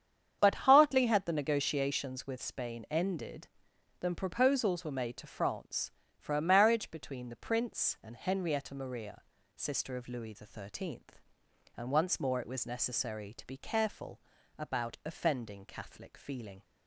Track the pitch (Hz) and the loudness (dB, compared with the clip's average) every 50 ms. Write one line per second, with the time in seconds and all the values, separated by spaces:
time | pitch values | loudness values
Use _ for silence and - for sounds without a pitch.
0 | _ _ _ _ _ _ _ _ - 202 - - - - 269 294 302 285 262 262 | _ _ _ _ _ _ _ _ 4 4 4 4 6 10 10 10 10 8 6 2
1 | 254 220 226 196 - - 160 151 139 151 147 143 - - - 139 139 143 139 - | 4 4 2 2 2 2 0 0 2 2 2 2 2 0 0 0 0 0 0 -2
2 | - 131 127 127 - - 131 123 - - - - 123 120 117 117 - _ 151 160 | -4 -4 -6 -6 -6 -6 -6 -6 -6 -8 -6 -6 -6 -6 -6 -8 -6 _ 0 0
3 | 180 196 185 147 113 110 117 156 - _ _ - _ _ _ _ _ _ _ _ | 0 0 -2 -4 -6 -8 -10 -12 -14 _ _ -20 _ _ _ _ _ _ _ _
4 | - 180 175 - 196 180 - - 254 269 285 247 - 196 180 170 - 156 139 131 | -4 -4 -2 -2 -4 -4 2 4 4 6 6 4 2 0 0 0 -4 -4 -2 -2
5 | 123 120 120 - - - - - 170 143 113 107 - _ - - - - _ _ | -2 -4 -6 -10 -14 -14 -4 0 0 0 0 -2 -8 _ -6 -6 -6 -6 _ _
6 | _ _ _ _ - - 147 147 156 175 185 196 208 226 233 226 - - - 156 | _ _ _ _ -4 -2 -2 0 4 6 6 8 8 6 4 2 -2 -8 -10 -12
7 | - - 139 123 123 120 117 _ - - 226 226 247 233 - - - - - _ | -8 -8 -6 -6 -6 -8 -10 _ -4 -2 0 0 0 -2 -4 -2 -2 -2 -2 _
8 | - - 120 - - 185 190 190 180 170 147 139 - - 143 139 135 131 127 120 | -12 -14 -14 -6 -2 -2 0 0 0 0 -2 -2 -2 -6 -8 -6 -6 -4 -4 -6
9 | 110 101 98 - _ _ _ _ _ _ _ - - - 143 - - - 127 127 | -6 -8 -10 -14 _ _ _ _ _ _ _ -6 -4 -2 0 -2 -2 -2 -6 -6
10 | 123 - 123 120 117 110 104 - 104 - - 110 98 101 - - 196 175 127 - | -6 -6 -6 -6 -6 -8 -10 -12 -16 -14 -12 -10 -10 -10 -8 -6 -6 -6 -6 -8
11 | _ - - - _ _ _ _ _ _ _ _ _ - _ - 120 127 135 151 | _ -20 -20 -20 _ _ _ _ _ _ _ _ _ -18 _ -8 -4 2 2 2
12 | 175 180 - - 147 131 127 127 - - 127 131 - 123 123 123 - - 117 - | 2 2 0 0 2 0 0 0 -2 -4 -6 -6 -4 -4 -2 -2 -2 -2 -2 -2
13 | - 120 110 107 104 101 113 - - - 135 - - - - 220 220 214 - - | -2 -2 -4 -6 -6 -8 -10 -14 -12 -12 -12 -10 -8 -2 0 0 0 0 -2 -8
14 | 110 104 104 - _ _ _ _ _ _ _ - 151 - 135 123 117 117 - _ | -10 -10 -10 -14 _ _ _ _ _ _ _ -10 -6 -4 -2 -2 -2 -2 -6 _
15 | _ 165 - - - 165 143 127 117 107 101 98 95 - - - 101 - - - | _ -10 -8 0 2 2 2 2 -4 -6 -10 -12 -14 -12 -10 -10 -10 -10 -12 -16
16 | - - - - - - 139 123 113 104 95 - _ _ _ _ _ | -16 -16 -18 -14 -8 -8 -6 -6 -6 -10 -12 -14 _ _ _ _ _